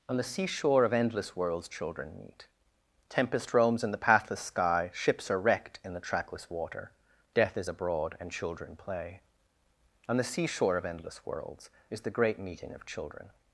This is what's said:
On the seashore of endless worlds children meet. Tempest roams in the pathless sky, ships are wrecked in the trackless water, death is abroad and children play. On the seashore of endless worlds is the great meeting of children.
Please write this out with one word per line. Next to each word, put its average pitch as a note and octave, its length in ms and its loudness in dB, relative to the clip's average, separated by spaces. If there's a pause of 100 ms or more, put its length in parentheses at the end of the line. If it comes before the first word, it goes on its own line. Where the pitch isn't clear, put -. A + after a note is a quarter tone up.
On B2+ 80 0
the B2 60 0
seashore C#3+ 600 4
of A2 100 4
endless A#2 420 2
worlds F2 320 -2
children D#2+ 500 -8
meet. - 300 -18 (600)
Tempest B2+ 440 0
roams A#2 300 6
in G#2+ 80 -2
the G#2 60 -4
pathless G#2+ 440 4
sky, F2 520 0
ships - 360 0
are F#2+ 100 0
wrecked G2+ 440 0
in F#2 100 -10
the F2+ 60 -6
trackless - 500 -6
water, - 420 -8 (420)
death A2 240 4
is F2+ 120 -4
abroad E2+ 520 -2
and F2+ 120 -8
children E2 440 -6
play. F2 460 -8 (840)
On A#2+ 100 2
the B2+ 60 2
seashore - 540 0
of F2 80 -2
endless - 400 -8
worlds - 440 -8 (220)
is G#2+ 100 -8
the - 80 -6
great A2 300 2
meeting F2 340 -10
of - 120 -16
children. - 420 -10 (260)